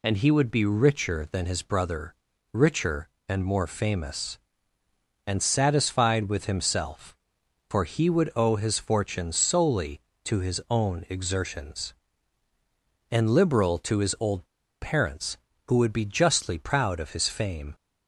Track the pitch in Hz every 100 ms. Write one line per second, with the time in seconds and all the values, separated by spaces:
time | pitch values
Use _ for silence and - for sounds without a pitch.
0 | 113 107 139 151 123 117 104 104 139 143
1 | - 80 78 92 87 90 - 98 87 80
2 | 82 _ _ _ _ 107 156 - 90 78
3 | 85 _ - 95 92 98 85 - 107 101
4 | 69 - - - _ _ _ _ _ _
5 | _ _ - 98 - - 139 147 - -
6 | 117 113 104 101 - 95 - 98 73 -
7 | - _ _ _ _ _ _ 104 85 -
8 | 170 170 - 117 113 107 110 - - 107
9 | 98 - 85 - - 175 165 110 73 69
10 | _ _ - 107 90 90 - 117 104 87
11 | - 95 90 95 90 - 71 - - _
12 | _ _ _ _ _ _ _ _ _ _
13 | _ 117 110 131 196 123 92 85 - 107
14 | 101 - 110 98 - _ _ _ - 156
15 | 95 71 - - _ _ - 123 117 113
16 | 107 - 170 - - 85 - 139 113 85
17 | 76 104 - - 104 78 71 76 _ _